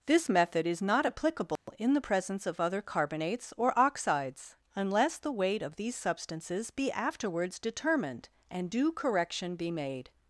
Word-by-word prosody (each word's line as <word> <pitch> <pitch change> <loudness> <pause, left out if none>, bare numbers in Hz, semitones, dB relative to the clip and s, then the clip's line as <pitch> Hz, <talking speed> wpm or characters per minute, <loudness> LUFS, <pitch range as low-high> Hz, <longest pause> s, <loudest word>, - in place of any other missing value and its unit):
This 325 +2 +6
method 175 -6 +4
is 170 +1 -1
not 230 +9 +4
applicable 270 - -2
in 240 +5 +3
the 290 - +4
presence 195 -4 -1
of 175 0 -3
other 185 +4 +1
carbonates 160 +4 -2
or 245 +1 +2
oxides, 145 - +2 0.2
unless 205 +10 +2
the 300 - -4
weight 200 -3 0
of 150 - -7
these 225 +5 -4
substances 175 +3 -4
be 275 -2 -1
afterwards 200 - -2
determined 225 - -1 0.2
and 180 -1 -5
due 275 - +2
correction 180 - -1
be 170 -1 -4
made. 135 -5 -5
195 Hz, 155 wpm, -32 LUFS, 170-250 Hz, 0.2 s, This